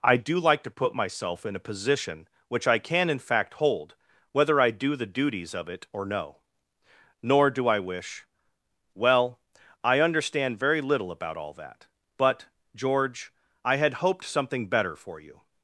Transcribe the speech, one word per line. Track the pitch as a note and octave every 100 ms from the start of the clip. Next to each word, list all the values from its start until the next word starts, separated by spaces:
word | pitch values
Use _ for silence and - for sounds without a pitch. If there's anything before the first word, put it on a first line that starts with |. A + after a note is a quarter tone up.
I | B2 B2
do | A2+ F3
like | E3 D3+
to | B2
put | - B2+
myself | A#2 G2 - F#2 F2
in | G#2+
a | F#2+
position | - G2+ G#2+ C#3+ - D#2+ - _ _
which | A#2+ C3
I | A#2
can, | - E3+ F3+
in | C3+
fact, | - A2+ G2
hold | - D3+ F#2+ D2+ _ _ _ _
whether | C#3 D3 D3
I | A#2+
do | G#2+ C3+ C#3+
the | A2
duties | G#2+ C#3+ G#2 E2+
of | F2+ E2+
it | F2+ -
or | G#2 G2
no. | G2+ D2+ - _ _ _ _ _ _ _ _
Nor | A#2 C#3+ C#3+
do | C3+ A#2+
I | G#2
wish" | F#2 F2+ - - _ _ _ _ _ _ _
"Well; | F#2+ A#2 B2+ B2 B2 _ _ - _
I | A#2 C3
understand | E3 D#3+ - D3+ C3+ G#2+
very | C3+ D#3
little | C3+ C#3+ F#2
about | E2+ E2 D#2+
all | D2+
that; | D2+ C#2+ - _ _ _ -
but, | C3 C3 - _ _
George, | G#2+ C3 C3+ C3+ B2 - _ _ _
I | B2 C3+
had | D3+
hoped | - F3+ F#3
something | - D3+ C3 C3 G#2
better | A#2 F#2+ D2+
for | - D#2+
you. | D2+ - _ _